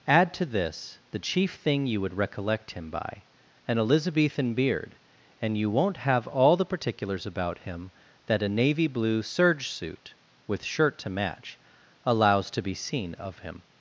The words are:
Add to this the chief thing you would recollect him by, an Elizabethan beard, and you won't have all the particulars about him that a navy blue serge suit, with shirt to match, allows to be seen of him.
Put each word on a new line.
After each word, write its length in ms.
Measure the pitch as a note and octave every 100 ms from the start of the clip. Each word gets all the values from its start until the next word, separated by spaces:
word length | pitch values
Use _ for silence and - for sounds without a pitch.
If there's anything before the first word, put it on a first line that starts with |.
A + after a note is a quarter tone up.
| -
Add 260 | D3 F3+
to 100 | -
this 540 | E3 A2 E2 - - - _
the 80 | G#2
chief 340 | - F3+ F#3
thing 320 | - D#3 C#3+ C3+
you 140 | G#2
would 160 | F#2+ F2+
recollect 540 | G2+ - G2+ G#2+ -
him 180 | - D#2+
by, 340 | D#2 - - _ _ _ _ -
an 100 | A2+
Elizabethan 760 | A2 D#3 D#3+ D#3 D3+ - B2
beard, 420 | A2+ C3 F2+ - - _ _ _ _
and 160 | A2 G#2+
you 120 | G#2+
won't 280 | A2 F#3+ -
have 300 | C3 B2 A2+
all 300 | C3 C3+ F3
the 80 |
particulars 640 | F#3 F3+ - - G2+ F#2+ G2+
about 320 | F#2 F2 F2
him 320 | - F2 F#2+ _ - _ -
that 160 | G#2+
a 60 | G2+
navy 400 | G#2 C3+ D3+ D#3
blue 360 | B2 A2+ A2
serge 460 | G#2 - F3 D3+ B2
suit, 460 | - D#2+ E2+ - - _ _ -
with 160 | G2
shirt 360 | - - D3+ -
to 100 | -
match, 500 | F#2+ G2 - - - _ _ _ _
allows 460 | C3 A2+ G#2 G2+ F#2+
to 120 | -
be 120 | G2
seen 400 | F#2 - C#3 F2+ -
of 200 | F#2+ -
him. 240 | E2 E2+ _ _